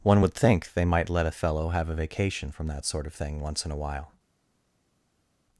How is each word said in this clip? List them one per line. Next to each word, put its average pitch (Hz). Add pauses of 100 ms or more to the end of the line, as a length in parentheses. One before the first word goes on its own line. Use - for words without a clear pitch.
One 101
would 95
think 113
they 87
might 85
let 85
a 80
fellow 80
have 82
a 80
vacation 80
from 80
that 73
sort 73
of 76
thing 73
once 76
in 80
a 73
while." 73 (1500)